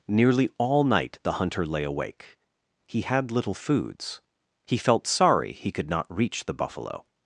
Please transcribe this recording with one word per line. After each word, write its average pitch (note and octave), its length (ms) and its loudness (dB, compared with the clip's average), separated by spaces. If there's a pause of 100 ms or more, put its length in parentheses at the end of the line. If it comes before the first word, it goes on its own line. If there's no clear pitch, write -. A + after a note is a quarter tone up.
Nearly B2 500 4
all C#3 260 2
night G2 400 2
the E2+ 100 -2
hunter F#2 320 0
lay D#2 180 -2
awake. C#2+ 540 -6 (480)
He A#2 160 -4
had B2+ 300 -2
little A2+ 220 0
foods. - 680 -4 (440)
He B2+ 120 0
felt A#2 300 2
sorry F2+ 460 2
he F#2+ 180 -6
could D#2 180 -6
not E2 200 -2
reach G2 360 -4
the - 80 -6
buffalo. - 520 -6 (200)